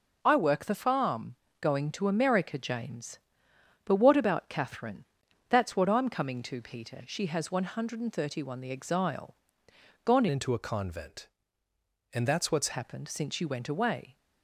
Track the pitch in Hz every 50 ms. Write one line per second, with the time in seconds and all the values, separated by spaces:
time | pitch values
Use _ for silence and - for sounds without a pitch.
0 | _ _ _ _ _ - 294 285 175 147 143 - - - 208 - - 254 262 269
1 | 247 180 127 113 113 117 123 _ _ _ _ _ - 156 139 139 143 151 - -
2 | 196 196 196 214 262 269 247 196 160 - - 135 - - 127 117 117 - 117 120
3 | - - - - _ _ _ _ _ _ _ _ _ _ _ _ _ - 196 196
4 | 233 269 285 285 220 208 170 - _ _ - 165 139 - - - - 113 98 -
5 | - _ _ _ _ _ _ _ _ _ - 254 247 - - 202 185 185 208 247
6 | 262 247 - - 143 135 127 123 117 - 135 123 117 - - 117 110 - - -
7 | 127 - - - 208 156 156 170 156 - 185 185 190 180 - 226 226 226 240 226
8 | 240 233 - - 147 143 - 160 143 135 127 127 131 131 131 131 - - 170 180
9 | 190 170 131 - - - _ _ _ _ _ _ _ _ _ - - - _ _
10 | _ - 240 269 240 175 139 135 - 131 120 110 - - 117 104 98 92 82 85
11 | 76 - _ - - _ _ _ _ _ _ _ _ _ _ _ _ _ _ _
12 | _ _ - 120 120 123 147 175 - - 165 147 - - - 127 123 - - 131
13 | 139 - - - 156 139 - - 175 147 135 120 123 - 147 170 233 233 160 -
14 | - - _ _ _ _ _ _